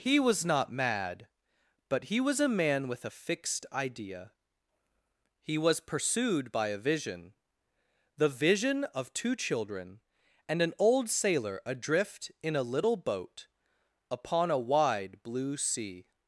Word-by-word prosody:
He 275 +3 +5
was 230 - +4
not 155 -6 +1
mad, 115 -8 -2 0.6
but - - -1
he 215 +4 0
was 280 +1 +2
a 290 -1 +4
man 150 - +2
with 125 -1 -7
a - - -6
fixed 170 +1 -3
idea. 110 -9 -6 1.1
He 155 0 -3
was 160 0 +4
pursued 160 - 0
by 110 -1 0
a 100 -1 -5
vision: 105 - -3 0.8
the 150 +1 +5
vision 205 - +3
of 130 -1 -6
two 245 +2 -1
children 100 - -4 0.5
and 155 +2 0
an 165 -1 +3
old 230 +4 +5
sailor 145 - +1
adrift 150 - -1
in 160 -1 -2
a 135 - +2
little 140 - +1
boat 100 - -6 0.6
upon 170 0 0
a - - +3
wide 115 -8 +1
blue 130 +6 -5
sea. 100 -9 -2
145 Hz, 140 wpm, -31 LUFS, 115-185 Hz, 1.1 s, He